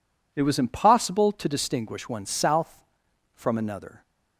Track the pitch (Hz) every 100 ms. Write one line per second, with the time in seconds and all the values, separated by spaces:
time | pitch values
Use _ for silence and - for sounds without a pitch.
0 | _ _ _ - 143 139 123 - 202 233
1 | - 185 208 - 160 143 - 127 110 104
2 | - 113 95 - 165 156 160 - _ _
3 | _ _ _ _ 131 113 107 98 - 113
4 | _ _ _